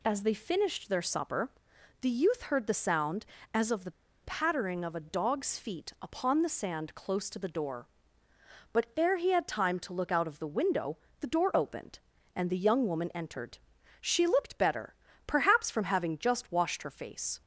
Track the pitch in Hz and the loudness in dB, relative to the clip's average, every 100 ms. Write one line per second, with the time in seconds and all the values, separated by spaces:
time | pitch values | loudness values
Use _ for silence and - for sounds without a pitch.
0 | 220 208 208 208 - 370 403 - - 185 | 0 0 0 -2 -2 0 0 -2 -2 -2
1 | - - - 135 247 _ _ - - _ | 0 -4 -2 -4 -4 _ _ -20 -20 _
2 | 262 240 349 494 - 277 214 208 - 160 | -2 4 4 2 0 0 0 -2 2 2
3 | 151 190 - - - 220 220 220 180 _ | 2 -2 -6 -20 -4 -2 0 -2 -4 _
4 | _ _ - - 320 311 190 180 170 165 | _ _ -10 -2 0 0 0 -2 -4 -6
5 | 156 185 208 277 - - - 170 - - | -4 -2 0 0 -4 -6 -6 -8 -10 -14
6 | - - 254 294 330 - 190 160 156 - | -16 -2 2 2 2 -2 -4 -4 -6 -8
7 | - 190 - 196 180 156 143 123 - _ | -4 -2 -2 -8 -6 -4 -4 -6 -12 _
8 | _ _ _ _ - - - 226 - - | _ _ _ _ -20 -20 0 0 0 2
9 | 339 370 359 359 - - 185 180 - 180 | 2 4 4 2 0 0 0 0 -4 -4
10 | 180 175 165 143 156 160 381 208 120 156 | 0 2 0 -4 -4 0 2 0 -2 -8
11 | _ _ 254 320 370 180 143 - - - | _ _ -2 2 4 2 0 -6 -12 -20
12 | _ _ _ - 180 185 202 254 226 160 | _ _ _ -2 0 2 4 4 2 0
13 | 170 170 160 135 120 - _ _ - - | -2 -4 -8 -8 -10 -14 _ _ -20 -10
14 | - - 339 508 - - 165 120 104 _ | -2 2 4 2 0 0 2 2 -8 _
15 | _ - - 294 370 480 - 233 180 185 | _ -16 0 2 6 4 2 -2 0 0
16 | 170 156 240 240 - 175 165 - 143 - | 0 0 0 -2 -2 -2 -2 -4 -10 -10
17 | 110 - - - | -12 -8 -8 -8